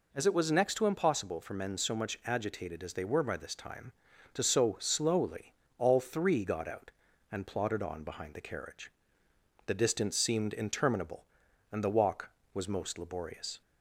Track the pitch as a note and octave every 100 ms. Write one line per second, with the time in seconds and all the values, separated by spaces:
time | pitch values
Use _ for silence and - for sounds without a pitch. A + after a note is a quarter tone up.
0 | _ C#3 F3+ E3+ D#3+ D#3 G3+ - G#3+ F#3+
1 | E3 C#3+ F#2+ E2 - G2 F#2+ F#2+ - A2
2 | A2 - - A#2+ G#2 - F2+ E2+ F2 -
3 | F#2+ D3+ C3 F2 D2+ - - - A#2+ _
4 | _ - - - A#2 C#3+ A#2 G2 - -
5 | D#3 F3+ A#2+ E2 - _ _ - B2+ C3
6 | - D#3+ F#3+ C#3 F#2+ D#2+ E2+ - - _
7 | _ _ _ G2+ F#2+ G#2 G#2 A2 F2+ D#2
8 | D#2 - D#2 D2+ - D2 - - - _
9 | _ _ _ _ _ _ - G2+ A#2 -
10 | G#2 - - A2+ G#2+ G#2+ G#2+ - C#3+ G#2+
11 | E2 - _ _ _ _ _ G#2+ G2+ G#2+
12 | G2+ - - _ _ G2 F#2 F#2+ - -
13 | E2+ F2+ E2 - - - _ _